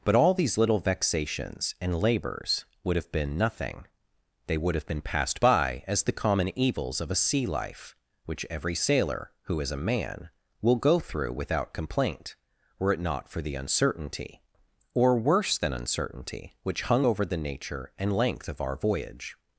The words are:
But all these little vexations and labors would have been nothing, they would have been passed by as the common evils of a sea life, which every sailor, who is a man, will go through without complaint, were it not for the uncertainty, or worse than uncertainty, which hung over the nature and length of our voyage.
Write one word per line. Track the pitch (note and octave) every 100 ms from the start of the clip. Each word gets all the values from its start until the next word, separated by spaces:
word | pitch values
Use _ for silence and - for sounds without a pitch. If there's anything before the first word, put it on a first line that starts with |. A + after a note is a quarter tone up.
But | -
all | A2 D#3+
these | F#3 C#3 -
little | A2 G#2
vexations | F#2+ F2+ - E2 D2+ - G1+ - - -
and | F2+ E2
labors | G#2+ A2+ C2 - - - - _
would | F#2
have | E2+ -
been | D#2+ C#2+ D2+
nothing, | A2+ - A1+ - - _ _ _ _ _ -
they | D#2+
would | E2+
have | D2+ -
been | D2+
passed | - D2+ C#2 -
by | B2 G#2 C2+ B1+
as | - G#2
the | -
common | - A2 G2 F#2 -
evils | C3 - C2 -
of | D#2+
a |
sea | - - C#3
life, | A#2 C#2 G#1 - - _ _ _
which | - D#2 -
every | D#2 F2
sailor, | E2+ - C#3+ E2 G#1+ - _
who | - E2
is | C#2
a | C#2+
man, | E2+ A#2+ A#1+ G1+ - _ _ _
will | A2+ B2
go | C#3+ E3+
through | - D2+ C2
without | B1+ C#2+ D2+ -
complaint, | - D#2 - A#2+ C#2 - - _ _ _ _
were | F#2+
it | E2
not | E2+ C#2 -
for | F2
the | D2+
uncertainty, | C2+ C2+ - C#3 - D2 - - - _ _ _ _ _
or | B2 B2+ B2
worse | A#2 F#3+ G3 -
than | D#2
uncertainty, | B1 A#1+ - C#2 - - - - _
which | G2 F2
hung | - B2
over | C3 G#2+
the | F#2+ F2
nature | D2 C#2 - C#2 B1+ -
and | G2+ G2+
length | B2 C2 -
of | D2
our | C2+ C2+
voyage. | G#2+ F2+ A1+ B1 - - _